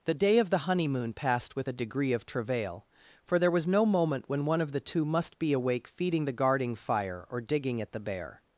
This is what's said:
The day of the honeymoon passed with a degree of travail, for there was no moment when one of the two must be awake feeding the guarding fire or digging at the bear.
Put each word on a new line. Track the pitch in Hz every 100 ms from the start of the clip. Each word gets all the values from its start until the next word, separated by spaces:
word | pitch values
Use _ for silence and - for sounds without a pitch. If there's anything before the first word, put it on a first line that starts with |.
The | -
day | 147 202 226
of | 190
the | 175
honeymoon | 147 180 156 131 117
passed | - 139 120 -
with | - 131
a |
degree | 123 117 135 139
of | 120
travail, | - 127 110 123 98 87 _ _ - -
for | - 175
there | 175
was | 175 160
no | 196
moment | 220 190 165 135 -
when | 139
one | 147 160
of | 156
the | 139
two | - 170
must | 151 160 165 _
be | 160
awake | 135 127 123 -
feeding | - 180 165
the | 143
guarding | 123 131 135 123
fire | 113 - 110 98 90 -
or | 123
digging | 113 147 135 120
at | 107
the | 113
bear. | 107 92 78 - _